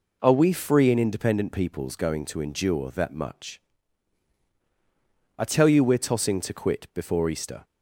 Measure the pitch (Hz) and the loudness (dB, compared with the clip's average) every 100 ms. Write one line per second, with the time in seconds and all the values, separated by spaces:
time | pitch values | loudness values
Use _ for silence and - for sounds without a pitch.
0 | _ _ 131 131 175 180 - 147 131 120 | _ _ 4 6 4 0 2 4 6 4
1 | 113 104 120 104 101 - 90 - 67 - | 0 0 0 0 -2 -2 -4 -4 -10 -4
2 | 82 78 76 80 73 71 95 78 65 73 | -4 -4 -6 -6 -6 -4 -2 -2 -4 -6
3 | 85 73 69 - - - _ _ _ _ | -6 -6 -10 -10 -18 -18 _ _ _ _
4 | _ _ _ _ _ _ _ _ _ _ | _ _ _ _ _ _ _ _ _ _
5 | _ _ _ - 113 - 151 147 123 123 | _ _ _ -8 -4 4 4 6 4 2
6 | - 120 - 95 - - 95 - - - | 0 -2 0 -2 -4 -4 -4 -4 -6 -12
7 | - 87 82 78 - 58 _ _ | -4 -2 -2 -4 -10 -14 _ _